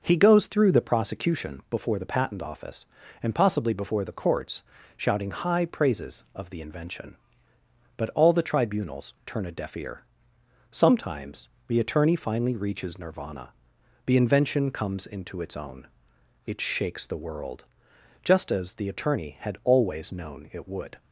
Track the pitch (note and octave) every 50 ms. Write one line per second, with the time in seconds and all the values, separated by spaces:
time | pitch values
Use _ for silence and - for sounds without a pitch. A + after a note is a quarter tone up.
0 | - - F3+ D#3 F#3+ G#3+ G#3+ G#3 - - - G#3 G#3+ G3 D3+ B2 - - B2 A2+
1 | A2 - A2 - - F3 E3 - - D#2 C#2 C2+ - _ A2+ A2 - A#2+ G#2+ F#2+
2 | F#2 - - D#3+ E3 - G#2 F#2+ D#2+ D2+ - - - - - - - _ _ _
3 | - - - - - A#2 A2 - F#3 G3 - - A2+ A#2 G#2 F#2+ G2+ - A2+ G#2
4 | F#2+ F2+ - - - F3+ C3+ D2 C2 - - - _ _ _ - - - _ -
5 | - B2 G#2 G#2 G2+ G2 F#2 - - F3+ F3 F3 F3 E3+ - - D3+ C3+ A2+ -
6 | D#2 B1+ - - - _ _ - G2 F2 F2 E2 D#2 D2+ D#2 F2 E2 F2 - -
7 | - - - _ _ _ _ _ _ _ _ _ _ _ _ _ _ _ _ -
8 | A2+ A2 - - D#3 E3+ E3 E3+ D#3+ - - C#3+ B2 G#2+ G#2 G#2 G2 D#2 C2+ C#2
9 | - - _ _ _ - - A2+ F#2+ F2 E2 E2 D#2 - - E2 D2 B1+ - -
10 | _ _ _ _ _ _ _ _ _ _ _ _ _ _ - - - D#3+ B2+ A2+
11 | - G2 D#2 C#2+ C#2 C#2+ D2 - - _ _ _ _ - A#2 A#2 A2+ - - D3+
12 | D3 D#3 E3+ D#3 - A2+ G#2+ A#2 A#2+ B2+ B2 G#2 G2+ G2+ G2 - - F2 D#2+ -
13 | F2 D#2+ D#2 D#2 D2 D#2 D2+ C2+ A#1+ - _ _ _ _ _ _ _ _ _ _
14 | _ - B2+ B2+ B2 A2+ C#3 C#3+ D3 - - D3 C#3 C3+ C3 - A2 G2 G2 F#2+
15 | - - G#2 G2 F2+ - - F2+ E2+ - - D2+ D2 C#2 C2 C2 - - _ _
16 | _ _ _ _ _ _ _ _ _ - G#2 - - - - - G2+ F2+ - -
17 | - - F2+ D#2 D#2+ E2 D#2 D2+ C#2+ C2 B1+ - - _ _ _ _ _ _ _
18 | _ _ _ _ _ - F#3 F#3 - - A2 F#2+ F2+ F2+ - - G#2 G2 F#2+ -
19 | - D3+ D3 G#2 D#2+ D2 - - - G#2 F#2 - _ B2 B2+ C3 A#2 F#2 D#2 D#2+
20 | D#2 - F#2 F2 E2 D#2 C#2+ C#2+ D2 D2+ - E2+ - F#2+ F#2+ F#2+ - - - -
21 | _ _